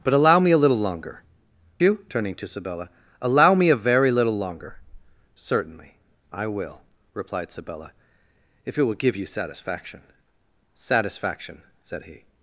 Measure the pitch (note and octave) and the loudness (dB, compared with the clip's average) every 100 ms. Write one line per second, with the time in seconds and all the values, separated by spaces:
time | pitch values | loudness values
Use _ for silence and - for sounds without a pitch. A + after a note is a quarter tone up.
0 | - C#3 D#3 F3 F3+ D#3+ C#3+ A#2 G2+ E2+ | 2 4 6 6 6 4 4 4 -2 -4
1 | - - _ _ _ _ _ _ F3+ G#3+ | -12 -16 _ _ _ _ _ _ 0 0
2 | - A#2 G2+ F2+ F#2+ G#2 F#2 F2 F2 _ | -4 -4 -4 -6 -10 -10 -8 -10 -12 _
3 | _ _ B2 C#3 E3 F#3+ F3 B2+ A2 B2 | _ _ 0 6 6 6 4 4 4 4
4 | C3+ B2 A#2 G#2 F#2 E2+ D2 - - - | 4 2 2 0 -4 -8 -14 -18 -20 -20
5 | - _ _ - - A#2 D#2+ D#2 D2+ _ | -20 _ _ -20 -2 -2 -2 -14 -20 _
6 | _ _ _ F#2+ A2 G#2 D#2+ - _ _ | _ _ _ -8 -6 -6 -8 -12 _ _
7 | _ G#2+ - F#2+ E2+ - E2 D#2+ D#2 _ | _ -12 -8 -8 -8 -12 -12 -14 -16 _
8 | _ _ _ _ _ _ - C3 B2+ G#2 | _ _ _ _ _ _ -8 -2 -2 2
9 | C3 G2+ F#2 - E2+ C#2+ - F2 - - | 0 0 -8 -8 -8 -10 -8 -8 -10 -20
10 | _ _ _ _ _ _ _ - - A#2+ | _ _ _ _ _ _ _ -20 -2 0
11 | G2+ - G2 - - D#2 _ _ - F2 | 0 -6 -8 -8 -14 -18 _ _ -12 -12
12 | - - _ _ | -12 -20 _ _